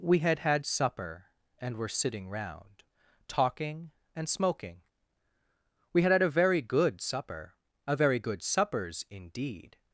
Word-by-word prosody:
We 175 Hz, 0 st, +5 dB
had 165 Hz, 0 st, +2 dB
had 150 Hz, -3 st, +2 dB
supper, 90 Hz, -, -2 dB, 0.3 s
and 125 Hz, -2 st, -6 dB
were 110 Hz, 0 st, -4 dB
sitting 110 Hz, -4 st, -2 dB
round, 100 Hz, -1 st, -10 dB, 0.4 s
talking 150 Hz, +5 st, -1 dB, 0.2 s
and 160 Hz, 0 st, -6 dB
smoking. 165 Hz, -, -1 dB, 1.1 s
We 175 Hz, 0 st, +5 dB
had 185 Hz, +1 st, +5 dB
had 185 Hz, 0 st, +6 dB
a 185 Hz, -, +5 dB
very 175 Hz, +1 st, +4 dB
good 110 Hz, -, +1 dB
supper -, -, -6 dB, 0.4 s
a 145 Hz, -, +2 dB
very 140 Hz, -4 st, +4 dB
good 110 Hz, -2 st, -5 dB
suppers, 95 Hz, -, -1 dB
indeed. 100 Hz, -, -10 dB
135 Hz, 140 wpm, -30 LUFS, 100-165 Hz, 1.1 s, had